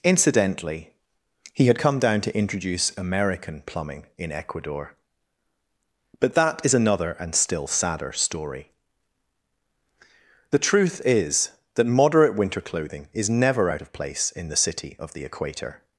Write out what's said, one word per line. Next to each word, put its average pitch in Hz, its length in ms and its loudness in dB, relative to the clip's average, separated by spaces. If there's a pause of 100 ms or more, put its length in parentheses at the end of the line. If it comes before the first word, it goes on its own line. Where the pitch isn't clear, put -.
Incidentally, 98 880 2 (600)
he 131 140 4
had 120 120 6
come 139 220 2
down 110 220 4
to 107 160 -4
introduce 95 600 -2
American 92 680 -4
plumbing 76 420 -8 (100)
in 82 140 -8
Ecuador; 73 640 -10 (1300)
but 127 140 0
that 160 280 2
is 139 100 2
another 101 460 2
and 85 160 -8
still 76 320 -2
sadder 78 460 -4
story. 71 580 -6 (1800)
The 147 140 2
truth 196 400 2
is 104 460 2 (240)
that 117 100 4
moderate 139 520 6
winter 98 240 -2
clothing 76 520 -8
is 107 160 -2
never 120 400 2
out 76 160 -2
of 73 120 -18
place - 400 -6
in 85 160 -10
the 73 140 0
city 80 360 -6
of 78 140 -12
the 71 120 -12
equator. - 600 -10 (140)